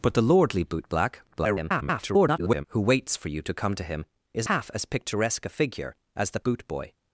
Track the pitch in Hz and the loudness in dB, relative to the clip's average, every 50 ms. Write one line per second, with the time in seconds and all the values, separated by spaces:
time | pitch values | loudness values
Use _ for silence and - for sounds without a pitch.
0 | - 123 - 127 113 120 170 190 170 120 - 95 82 - 82 80 - _ 85 80 | 0 2 4 4 4 6 6 6 4 4 2 -2 -2 0 -4 -6 -4 _ 0 0
1 | 92 123 - - - _ _ - 80 110 104 92 80 80 190 143 - - 160 - | 0 0 -4 -10 -20 _ _ -2 0 0 0 0 -2 -2 -2 -2 -2 -2 -4 -4
2 | - - 101 202 190 143 151 170 170 185 - 71 69 _ - 113 101 107 131 131 | -4 2 4 6 6 6 4 0 2 0 0 0 0 _ -2 0 4 4 2 2
3 | - - - - - 78 73 78 - - 90 - - 101 101 95 92 82 80 76 | 2 -4 -8 -4 -4 -4 -4 -4 -4 -6 -6 -2 -2 -2 -2 -2 -4 -6 -6 -6
4 | 76 _ _ _ _ _ - 110 113 - 202 151 - - - 107 - _ - 131 | -6 _ _ _ _ _ -6 -4 -2 0 -2 -2 -4 -6 -8 -8 -6 _ -6 -6
5 | _ - - 104 110 113 - - - - - - 156 131 - - 69 64 - _ | _ -4 -2 0 0 0 -2 -4 -8 -10 -2 -2 -2 -2 -2 -8 -8 -8 -10 _
6 | _ _ _ - 104 - - 135 _ 123 120 - - - 78 69 67 - _ _ | _ _ _ -4 -4 -2 -4 -2 _ -2 -2 -2 -4 -8 -6 -6 -6 -8 _ _
7 | _ _ | _ _